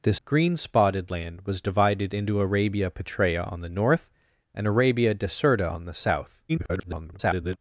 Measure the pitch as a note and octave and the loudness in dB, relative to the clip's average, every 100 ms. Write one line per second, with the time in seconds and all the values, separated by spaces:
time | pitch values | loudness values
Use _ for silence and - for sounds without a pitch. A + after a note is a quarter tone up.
0 | A2 G2+ - D3 F3 E3+ - A#2 G2+ F#2+ | 0 -2 0 2 2 0 0 4 4 2
1 | F2+ F2 E2+ E2+ - F#2+ - F#2+ G2+ G2+ | -4 -6 -6 -8 -6 -4 -2 2 2 2
2 | G2 G#2 G#2 G#2 F#2+ G2+ G#2 G2+ F#2 - | -2 -2 0 0 2 2 0 0 -2 -4
3 | F2+ - F#2 E2+ F2 E2+ E2+ F2 A2+ E3 | -10 0 0 2 -4 -8 -8 0 2 2
4 | _ _ _ _ _ - G#2 G#2+ B2+ A#2+ | _ _ _ _ _ -4 0 2 2 4
5 | A2+ G#2 G2 - D3 A2+ E2+ E2+ E2+ - | 2 0 -4 0 2 2 0 -4 -10 -6
6 | - D#2 - _ - D#3+ - F#2+ - E2+ | -2 -2 -4 _ -6 -4 -2 -4 -4 -10
7 | E2 - G#2 F2+ E2 F#2 | -10 -4 -2 0 -2 -6